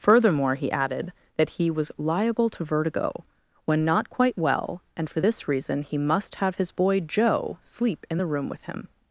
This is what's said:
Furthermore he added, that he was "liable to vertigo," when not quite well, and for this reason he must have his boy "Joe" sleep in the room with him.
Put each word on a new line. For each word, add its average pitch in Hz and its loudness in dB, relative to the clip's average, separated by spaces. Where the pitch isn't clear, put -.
Furthermore 170 4
he 135 -2
added, 135 -2
that 156 2
he 170 0
was 156 -2
"liable 214 0
to 175 -6
vertigo," 156 -2
when 156 2
not 170 2
quite - 2
well, 160 0
and 160 -4
for 160 -2
this 196 0
reason 143 -2
he 147 -6
must 147 0
have 190 -2
his 185 -4
boy 196 0
"Joe" 175 0
sleep - -4
in 170 -2
the 180 -2
room 143 -2
with - -10
him. - -10